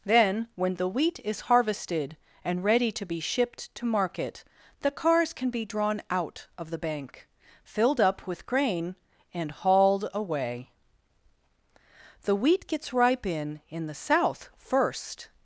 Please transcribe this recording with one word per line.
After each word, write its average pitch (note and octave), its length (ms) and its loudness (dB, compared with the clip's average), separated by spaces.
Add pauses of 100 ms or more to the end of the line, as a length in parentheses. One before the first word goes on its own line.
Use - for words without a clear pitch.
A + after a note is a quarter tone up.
Then, G#3+ 500 4
when F#3 200 0
the F#3 120 -2
wheat C#4 320 0
is - 280 -6
harvested G3+ 680 0 (260)
and F3+ 200 -2
ready A3+ 280 4
to G#3 140 -8
be E3+ 140 -4
shipped - 560 -4
to - 100 -8
market, G3 580 -2 (380)
the C#4 80 0
cars E4 420 2
can B3+ 200 -4
be A3+ 120 -4
drawn G#3+ 460 -2
out - 380 -4 (100)
of D#3+ 140 -10
the D#3+ 80 -6
bank, D3+ 480 -8 (360)
filled A#3+ 380 0
up G3 240 2
with - 220 -8
grain, F#3 480 0 (360)
and D#3+ 200 -4
hauled G3 640 4
away. C3+ 580 -4 (1500)
The G3+ 120 2
wheat C#4+ 320 2
gets - 260 -6
ripe B3 340 2
in D3+ 420 -4
in E3 160 -6
the D3+ 100 -8
south - 640 0
first. - 720 -2 (160)